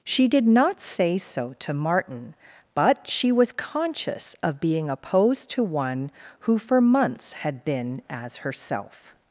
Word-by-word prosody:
She 260 -1 +4
did 255 -1 +4
not 265 - +5
say 180 -1 0
so 130 -8 -7
to 150 - -5
Martin, 145 -6 -2 0.4
but 255 - +3
she 250 - +2
was 245 -1 +4
conscious 315 +1 -4
of 150 -4 -2
being 160 -2 -1
opposed 195 - +1
to 250 - 0
one 140 - -3 0.3
who 225 0 +2
for 250 +4 +3
months 250 +1 +3
had 140 -5 -6
been 130 -3 -4
as 120 -1 -9
herself. - - -8
180 Hz, 150 wpm, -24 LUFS, -, 0.4 s, not